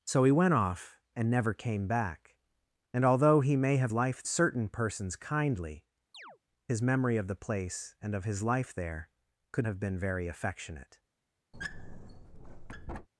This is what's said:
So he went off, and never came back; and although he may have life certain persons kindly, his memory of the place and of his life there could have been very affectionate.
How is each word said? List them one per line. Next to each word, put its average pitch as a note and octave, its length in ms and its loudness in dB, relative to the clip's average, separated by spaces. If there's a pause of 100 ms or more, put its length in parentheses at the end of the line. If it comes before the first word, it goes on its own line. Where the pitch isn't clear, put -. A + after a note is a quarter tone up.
So C3 180 4
he C3+ 80 8
went F3 220 6
off, F#2+ 460 0 (160)
and A2+ 140 2
never A#2 240 2
came G2+ 340 -4
back; G2+ 500 -4 (560)
and B2 120 2
although C#3+ 360 6
he C#3 140 2
may C3+ 220 4
have B2+ 160 0
life B2 340 -2
certain B2+ 420 0
persons G2+ 480 -4
kindly, G2 680 -4 (840)
his A2+ 140 0
memory B2+ 360 2
of G2+ 100 -2
the G2 80 -4
place - 640 -6
and G#2 140 -4
of F#2+ 100 -4
his G#2 180 -2
life B2 300 -2
there D#2+ 360 -6 (420)
could A#2 160 -2
have G2 140 -4
been G2 180 -4
very F#2 300 -2
affectionate. - 720 -10 (2250)